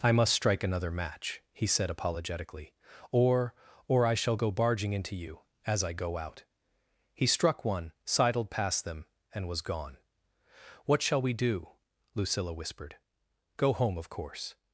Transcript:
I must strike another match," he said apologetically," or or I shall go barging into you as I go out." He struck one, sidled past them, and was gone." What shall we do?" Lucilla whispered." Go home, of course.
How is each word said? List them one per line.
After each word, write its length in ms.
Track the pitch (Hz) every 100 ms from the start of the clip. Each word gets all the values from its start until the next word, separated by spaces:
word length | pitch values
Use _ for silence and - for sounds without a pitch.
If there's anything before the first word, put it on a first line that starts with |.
I 80 | 120
must 220 | 117 117
strike 300 | - 117 98
another 260 | 95 90 85
match," 540 | 87 82 - - - _
he 140 | - 107
said 240 | - 92
apologetically," 800 | 85 90 82 82 85 80 78 76 _ - - -
or 420 | 123 123 127 123 _ - - -
or 160 | 131
I 120 | 117
shall 200 | 117 -
go 160 | 110 110
barging 440 | 95 117 113 104
into 200 | 101 92
you 260 | 95 82 82 _ _ -
as 180 | 110
I 80 | 90
go 240 | 87 87 85
out." 280 | 78 - _ _ _ _ _ _ _
He 120 | - 131
struck 400 | - 170 - 113
one, 260 | 95 82 _ -
sidled 440 | - 123 120 110
past 360 | - 98 - 95
them, 200 | 80 - _ _
and 120 | 104 90
was 140 | 82
gone." 380 | - 82 71 67 _ _ _ _ _ - - - -
What 160 | 143
shall 180 | - 143
we 140 | 127
do?" 340 | 117 123 98 - _ _ _ _
Lucilla 400 | 107 95 - 90
whispered." 420 | 82 80 - 71 - _ _ _ _ _ -
Go 160 | 139
home, 240 | 117 120 87
of 100 | 80
course. 480 | - 76 - - - _